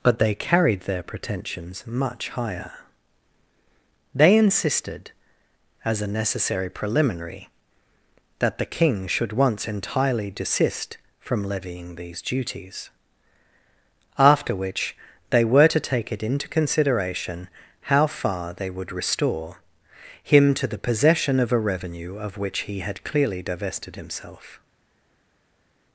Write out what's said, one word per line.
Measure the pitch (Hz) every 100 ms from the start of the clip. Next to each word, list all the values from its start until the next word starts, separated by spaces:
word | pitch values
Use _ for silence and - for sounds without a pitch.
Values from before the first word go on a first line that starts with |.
But | 123 117
they | 110
carried | 104 - 180 156 98
their | - 92
pretensions | - 98 - 98 - - 85 90
much | 113 120 131 - -
higher. | - 117 87 71 - - _ _ _ _ _ _ _ _ _ _ _ _
They | 127 160
insisted, | 220 214 - 156 - - 80 - _ _ _ _ _ _ _
as | 113 107
a | 104
necessary | 107 107 117 - 98 92
preliminary, | - 104 123 143 85 85 90 - _ _ _ _ _ _ _ _ _
that | 117 -
the |
king | - - 165 101 92
should | - 113
once | 107 135 104 -
entirely | 104 - 131 135 120 104
desist | 92 95 - 147 - - - _ _
from | - 113
levying | 101 98 90 87 87
these | 85 87 90
duties; | - 131 120 98 92 - - _ _ _ _ _ _ _ _ _ _ _ _ -
after | 139 147 -
which | 98 95 - - - - _ _
they | 120
were | 113 131 156
to | 156
take | - 123 -
it | 107
into | 110 139 -
consideration, | 160 151 - 143 117 92 90 - 87 95 - - _
how | - 143 151
far | - 113 92 85
they | 87 95
would | 92 92
restore, | 90 - - 143 82 82 - _ _ _ - - -
him | - 143 143
to | 135 110
the | 104
possession | - 110 147 165 - 131
of | 117
a | 120
revenue | 107 92 90 85 85 101
of | 107 98
which | 98 -
he | - 101
had | 90 101
clearly | - 151 131 92
divested | 90 90 98 - - 85
himself. | 80 - 90 85 - - _ _ _ _ _ _ _ _ _ _ _ _ _